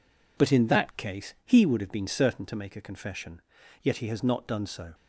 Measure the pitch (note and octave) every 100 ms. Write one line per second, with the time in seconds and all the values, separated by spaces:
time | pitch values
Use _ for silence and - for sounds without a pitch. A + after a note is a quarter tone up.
0 | _ _ _ _ C#3+ C3 A2+ G#3 - -
1 | G#2+ G2 - - - A#3+ F#3+ A2+ F#2+ G#2+
2 | G2 - B2+ - G2+ A2 G2+ G#2 - G2
3 | G#2 F#2 - E2+ _ _ - _ C3+ -
4 | G#2+ A2 B2+ A#2+ - A2 G2+ - E2+ D#2+